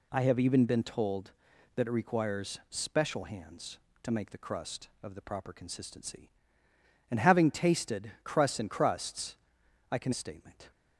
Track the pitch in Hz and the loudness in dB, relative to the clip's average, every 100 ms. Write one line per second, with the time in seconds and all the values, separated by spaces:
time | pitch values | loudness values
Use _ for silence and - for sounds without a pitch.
0 | _ 135 131 123 127 131 120 117 - - | _ 2 4 4 4 6 4 2 0 -2
1 | 104 98 95 _ _ _ _ - 117 120 | -2 -2 -8 _ _ _ _ -4 0 0
2 | - 117 110 101 98 - _ - - 156 | 0 -2 -2 -4 -6 -12 _ -10 0 0
3 | 147 110 104 101 78 82 - - _ _ | 0 -4 -8 -12 -12 -16 -16 -18 _ _
4 | - 110 98 - - 95 80 - - _ | -4 -4 -4 -12 -6 -6 -6 -12 -14 _
5 | 104 98 - 98 92 - 87 - 95 - | -14 -12 -8 -8 -8 -14 -12 -12 -12 -12
6 | - - 69 _ _ _ _ _ _ _ | -14 -14 -20 _ _ _ _ _ _ _
7 | _ 117 147 180 156 - 175 170 - 104 | _ 4 6 8 6 4 2 2 -2 -6
8 | 104 - - - 143 - 107 - 143 87 | -8 -16 -2 2 2 0 -6 0 0 0
9 | - - - - _ _ _ _ _ 131 | -8 -10 -12 -14 _ _ _ _ _ -4
10 | 131 120 - 78 - _ - _ _ | -2 -4 -6 -14 -18 _ -20 _ _